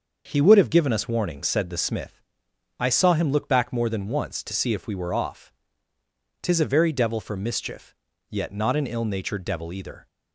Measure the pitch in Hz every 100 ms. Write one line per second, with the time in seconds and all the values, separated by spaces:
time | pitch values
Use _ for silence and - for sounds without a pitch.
0 | _ _ - 143 151 214 123 160 147 110
1 | - 117 95 71 - 113 90 87 - 104
2 | 71 _ _ _ _ _ _ _ 127 -
3 | 185 156 160 139 - 127 117 120 120 104
4 | 98 143 95 - - - 127 104 - 95
5 | 87 107 78 - - _ _ _ _ _
6 | _ _ _ _ - 170 123 143 170 127
7 | 117 113 - 98 107 - - 113 - _
8 | _ _ _ 104 87 101 110 147 143 117
9 | 113 98 92 101 92 85 82 95 90 -
10 | _ _ _